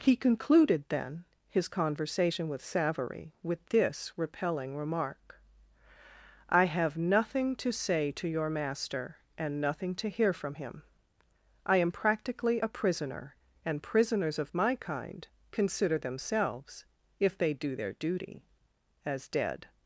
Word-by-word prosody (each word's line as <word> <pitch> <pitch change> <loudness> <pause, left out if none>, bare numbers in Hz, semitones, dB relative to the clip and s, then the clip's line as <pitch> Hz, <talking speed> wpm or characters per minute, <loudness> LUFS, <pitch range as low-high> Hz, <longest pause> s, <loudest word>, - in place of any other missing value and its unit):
He 265 -2 +7
concluded, 255 - +6
then, 150 +3 -4 0.2
his 185 -2 +1
conversation 165 0 0
with 135 -3 -6
Savary 155 -2 -2
with 170 0 -3
this 230 - +2
repelling 155 -4 -3
remark:" 150 -1 -5 1.1
I 180 +1 +8
have 165 -3 0
nothing 220 +9 +2
to 245 - -1
say 160 -9 +1
to 175 - -5
your 160 -1 -1
master, 140 -1 -4 0.2
and 145 -2 -3
nothing 150 +6 -1
to 215 - -2
hear 210 -2 +3
from 145 -4 -7
him. 140 -4 -11 0.8
I 190 - +6
am 170 -1 +3
practically 230 +3 +1
a 225 - +1
prisoner, 165 - -3 0.3
and 155 -2 -2
prisoners 215 -9 +2
of 150 0 -4
my 220 +9 +3
kind - - -8 0.2
consider 195 -5 +1
themselves, 135 - -3 0.3
if 195 -2 +3
they 165 -5 +1
do 140 0 -4
their - - -4
duty, 185 +5 -5 0.6
as - - -4
dead." - - -2
170 Hz, 135 wpm, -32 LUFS, 150-205 Hz, 1.1 s, I